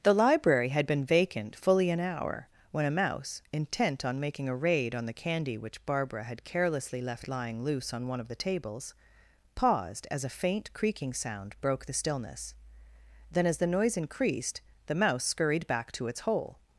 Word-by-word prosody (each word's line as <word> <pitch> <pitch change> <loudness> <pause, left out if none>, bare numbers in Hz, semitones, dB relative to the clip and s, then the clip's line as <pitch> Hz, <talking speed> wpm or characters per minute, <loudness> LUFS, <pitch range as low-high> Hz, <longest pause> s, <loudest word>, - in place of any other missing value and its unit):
The 205 - +9
library 220 - +6
had 145 +1 +2
been 145 -2 +1
vacant 130 - +3
fully 190 -1 +5
an 170 - 0
hour 175 -2 -3 0.2
when 150 -1 +1
a 145 - +2
mouse, 155 -5 -1
intent 150 - 0
on 125 +1 -1
making 145 -1 -3
a 130 - -1
raid 135 -5 +2
on 115 -1 -4
the 115 - -8
candy 160 -8 -2
which 110 0 -11
Barbara 135 -6 -1
had 120 0 -10
carelessly 150 -8 0
left 125 0 -6
lying 120 -3 -5
loose 140 -3 -2
on 120 0 -5
one 130 0 -3
of 120 0 -9
the 120 - -7
tables, 130 - -4 0.6
paused - - +2
as 140 -1 -3
a 135 - -3
faint 185 - -2
creaking 200 - -2
sound 105 -5 -5
broke 135 -1 0
the 140 - -8
stillness, 120 - -3 0.8
then 175 0 +3
as 165 -3 +2
the 175 - +2
noise 200 +5 +3
increased, 155 -4 -1 0.2
the - - -2
mouse 125 0 +3
scurried 160 +1 +2
back 115 0 -1
to 125 - -4
its 120 - -5
hole. - - -1
140 Hz, 185 wpm, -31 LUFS, 125-175 Hz, 0.8 s, The